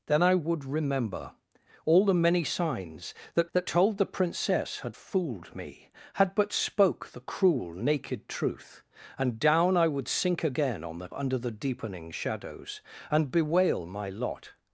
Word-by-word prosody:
Then 150 +2 +4
I 180 +1 +6
would 165 -4 -1
remember 135 -6 -2 0.5
all 175 +6 +6
the 195 - +4
many 170 0 +4
signs 115 - -3 0.2
that 170 0 +2
that 180 0 +1
told 195 +4 +3
the 200 - +3
Princess 185 -2 -1
had - - -8
fooled 155 - -4
me, - - -11 0.3
had 195 -1 +3
but 210 -1 +1
spoke 200 -4 +2
the 125 - -13
cruel 130 - +1
naked 130 - -2
truth, - - -5 0.3
and 125 -4 -1
down 165 +4 +4
I 165 -1 +5
would 140 -5 -3
sink 180 -2 +1
again 130 - 0
on 85 0 -8
the 90 0 -9
under 130 -2 -1
the 120 0 -4
deepening 105 -8 -6
shadows, - - -6 0.3
and 150 -3 +2
bewail 165 - +2
my 100 +1 -6
lot. 115 +6 -6
150 Hz, 160 wpm, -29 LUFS, 120-175 Hz, 0.5 s, I